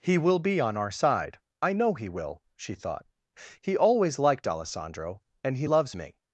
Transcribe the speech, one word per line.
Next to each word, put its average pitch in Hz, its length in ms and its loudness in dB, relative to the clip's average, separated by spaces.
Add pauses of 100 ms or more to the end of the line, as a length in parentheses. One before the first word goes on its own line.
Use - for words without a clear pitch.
"He 180 140 4
will 180 220 4
be 190 200 0
on 110 180 0
our 104 120 -2
side, 101 480 0 (240)
I 185 120 0
know 220 200 2
he 110 160 -6
will," 80 320 -8 (140)
she - 180 -10
thought. - 320 -8 (560)
"He 190 160 -2
always 202 400 4
liked 143 300 2
Alessandro, 82 760 -6 (220)
and 135 140 -2
he 143 100 -4
loves 151 340 0
me." 82 220 -12 (160)